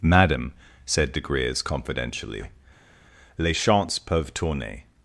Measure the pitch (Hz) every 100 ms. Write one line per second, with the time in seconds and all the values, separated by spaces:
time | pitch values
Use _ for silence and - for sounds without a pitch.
0 | 82 90 92 67 62 - - - - -
1 | 73 71 - 69 62 65 - 69 - 65
2 | 62 - - 52 50 - _ _ _ _
3 | _ - - - 82 82 - 104 95 -
4 | - 85 76 - 82 71 55 50 _ _